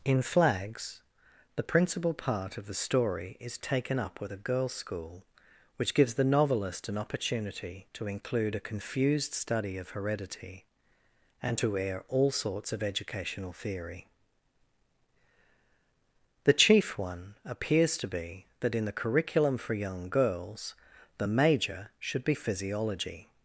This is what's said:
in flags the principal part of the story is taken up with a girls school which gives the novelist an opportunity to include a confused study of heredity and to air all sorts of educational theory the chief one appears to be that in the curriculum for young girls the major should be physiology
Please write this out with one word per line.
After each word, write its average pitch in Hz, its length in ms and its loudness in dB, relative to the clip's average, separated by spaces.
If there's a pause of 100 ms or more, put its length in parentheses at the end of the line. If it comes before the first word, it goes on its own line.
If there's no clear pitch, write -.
in 131 200 4
flags 110 800 2 (520)
the - 80 -2
principal 170 520 2
part 95 420 -4
of 101 80 -10
the 101 80 -10
story 98 680 0
is - 200 -12
taken 131 400 -2
up 98 200 -6
with 101 120 -8
a 98 120 -12
girls 127 300 -2
school 87 500 -10 (520)
which - 180 -2
gives 123 220 6
the 135 80 2
novelist 135 640 2
an 101 80 -4
opportunity 104 960 -6
to 110 140 -6
include 104 480 -2
a - 140 -8
confused 135 680 0
study 104 420 -4
of 90 120 -10
heredity 98 760 -8 (760)
and 120 160 0
to 104 200 2
air 95 300 -2
all 135 240 4
sorts 104 400 -4
of 107 100 -4
educational 95 680 -6
theory 90 560 -8 (2500)
the 143 80 10
chief - 440 8
one 92 460 -6
appears 156 540 2
to 104 100 -4
be 85 380 -8 (160)
that 117 140 0
in 110 100 0
the 101 80 -4
curriculum 139 640 2
for - 160 -4
young 95 340 -4
girls 98 680 0 (420)
the 101 100 0
major 110 720 2
should - 260 -4
be 151 100 2
physiology 98 960 -4 (160)